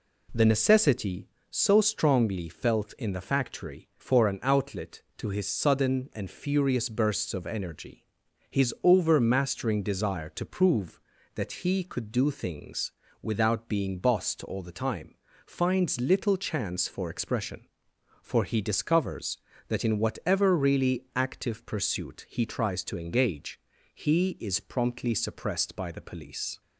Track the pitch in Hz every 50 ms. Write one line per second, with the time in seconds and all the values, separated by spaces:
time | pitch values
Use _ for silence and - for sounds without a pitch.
0 | _ _ _ _ _ - - 113 113 110 107 - - - 214 208 - - 120 -
1 | - 98 92 87 107 _ _ _ _ _ - - - - 196 214 202 - - -
2 | - 151 135 127 117 104 95 90 85 82 - _ - 120 113 110 101 - - -
3 | 127 104 92 90 - - 135 139 131 - - - - 80 71 71 - _ _ _
4 | - - 131 123 113 104 98 95 - 131 139 139 135 - - 92 82 - - -
5 | _ _ _ - - 107 98 104 101 - - - - 147 139 131 135 127 131 131
6 | 131 - _ 113 98 92 - - - 147 143 147 139 135 127 123 - - 110 113
7 | 110 107 101 - - - - 95 85 87 104 107 95 87 80 - - - - _
8 | _ _ _ _ _ _ _ _ _ _ - 135 135 123 - - - 180 180 185
9 | 165 160 160 143 120 113 120 135 139 - - - - 113 107 104 95 104 98 92
10 | 107 101 95 85 78 78 _ - - - - - 185 185 147 110 92 78 - _
11 | _ _ _ _ _ _ _ - 98 - - - - 180 190 190 180 - - 131
12 | 113 104 113 127 135 147 139 - - 90 80 73 - - - - - - _ _
13 | _ _ _ _ - 110 107 101 110 113 117 110 - _ 110 101 98 95 95 90
14 | 92 127 117 98 - - - - - - 92 98 90 90 - - 131 135 110 82
15 | - - _ _ _ _ _ - _ - - - 175 180 185 190 180 - - -
16 | 123 143 185 196 - 208 196 185 - - - 147 110 90 90 90 - - - -
17 | 92 85 87 - - - 127 110 - - - - - _ _ _ _ _ _ _
18 | _ _ _ _ _ - - 117 101 - 117 113 98 107 101 - - - 165 165
19 | 135 95 76 71 - - - _ _ _ _ - _ _ 110 104 - 113 110 104
20 | 107 110 - - _ 170 190 190 202 190 185 156 139 139 139 135 131 127 131 123
21 | - _ _ 127 131 127 - - - 120 107 - _ - - 101 - - - -
22 | 82 73 76 - - _ - - 113 - - - 117 101 95 90 - - - 87
23 | 85 85 87 123 131 110 82 71 - - - _ _ _ _ _ _ _ _ -
24 | - 147 156 170 185 190 180 - 120 104 90 - _ _ - 127 120 123 123 -
25 | - 123 113 - - - - - - 110 87 85 - - - - 92 87 82 -
26 | - - - 87 - 73 - - - - - _ _ _ _